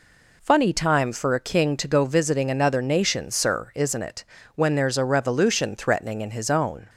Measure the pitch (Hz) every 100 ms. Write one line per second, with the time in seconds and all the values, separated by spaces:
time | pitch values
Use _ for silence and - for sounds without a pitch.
0 | _ _ _ _ - 302 226 151 160 151
1 | 127 113 139 127 - 175 151 143 143 147
2 | 135 160 151 139 135 131 143 131 127 160
3 | 196 120 71 - 120 69 - - 143 127
4 | 98 - - - - - 156 143 135 127
5 | 127 139 127 127 208 - 113 - - 113
6 | 113 107 107 113 110 151 127 73 -